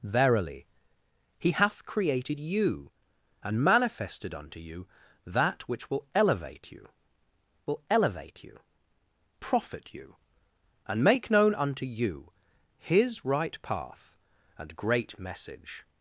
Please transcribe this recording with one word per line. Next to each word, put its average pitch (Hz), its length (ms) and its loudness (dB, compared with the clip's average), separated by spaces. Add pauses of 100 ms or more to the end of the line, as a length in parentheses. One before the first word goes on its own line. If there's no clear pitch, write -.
Verily, 104 640 2 (680)
He 175 140 2
hath - 340 0
created 143 540 -2
you 151 520 -2 (520)
and 107 200 0
manifested 180 720 0
unto 73 260 -12
you 82 280 -12 (380)
that 127 420 -2
which - 220 -6
will 139 160 -4 (100)
elevate 104 560 0
you - 180 -18 (760)
will 147 240 -2
elevate 101 520 0
you, - 160 -18 (800)
profit - 540 -2
you 67 240 -16 (680)
and 110 160 0
make 226 280 4
known 214 240 6
unto 143 300 -4
you 107 460 -4 (480)
His 220 460 2
Right 139 380 -2
Path - 500 -6 (440)
and 82 200 -12
Great 117 420 -2
Message. - 680 -12 (140)